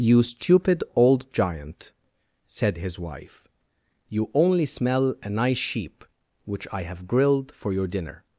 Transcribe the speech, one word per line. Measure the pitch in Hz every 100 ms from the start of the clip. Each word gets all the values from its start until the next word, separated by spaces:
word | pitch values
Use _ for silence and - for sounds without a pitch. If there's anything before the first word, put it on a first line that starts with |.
'You | 117 120
stupid | 120 - - 180 185 170 - -
old | 123 131 -
Giant,' | - 92 80 73 - - _ _ _ _ _ _
said | - 107 82
his | 90 90
wife, | 85 67 - - _ _ _ _ _ _ _
'you | 107 110
only | 139 180 180
smell | 151 - 123 131 135 -
a | 107
nice | 104 123 131
sheep, | - 117 85 _ - _ _ _ -
which | 101 -
I | 98
have | 85 90 90
grilled | 120 143 139 135
for | - 104
your | 95 92
dinner. | 95 80 - _